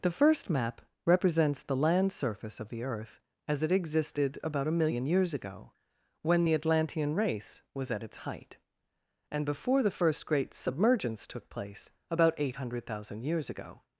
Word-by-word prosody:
The 180 Hz, -, +2 dB
first 295 Hz, -, +4 dB
map 120 Hz, -7 st, -1 dB, 0.2 s
represents 165 Hz, -5 st, +4 dB
the 135 Hz, -, -2 dB
land 175 Hz, +8 st, +3 dB
surface 110 Hz, -, -4 dB
of 110 Hz, -, -8 dB
the 115 Hz, -1 st, -7 dB
earth 110 Hz, -4 st, -6 dB, 0.3 s
as 150 Hz, -1 st, -1 dB
it 155 Hz, -, +1 dB
existed 155 Hz, -6 st, +1 dB
about 145 Hz, -3 st, -1 dB
a 160 Hz, +2 st, +1 dB
million 155 Hz, -6 st, +1 dB
years 180 Hz, +3 st, +3 dB
ago, 100 Hz, -9 st, -8 dB, 0.5 s
when 170 Hz, +1 st, +4 dB
the 160 Hz, -1 st, +4 dB
Atlantean 160 Hz, -1 st, +1 dB
Race 185 Hz, -, -2 dB
was 135 Hz, -2 st, -4 dB
at 120 Hz, -, -2 dB
its 110 Hz, -, -10 dB
height, -, -, -9 dB, 0.7 s
and 150 Hz, 0 st, -2 dB
before 250 Hz, -, +1 dB
the 205 Hz, -4 st, 0 dB
first 165 Hz, -4 st, +1 dB
great 145 Hz, -4 st, 0 dB
submergence 160 Hz, -, +1 dB
took -, -, -10 dB
place 100 Hz, 0 st, -9 dB, 0.2 s
about 165 Hz, -1 st, +5 dB
eight 135 Hz, -3 st, -2 dB
hundred 125 Hz, -3 st, -5 dB
thousand 105 Hz, +1 st, -7 dB
years 155 Hz, -2 st, -1 dB
ago. -, -, -10 dB
150 Hz, 170 wpm, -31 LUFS, 125-170 Hz, 0.7 s, about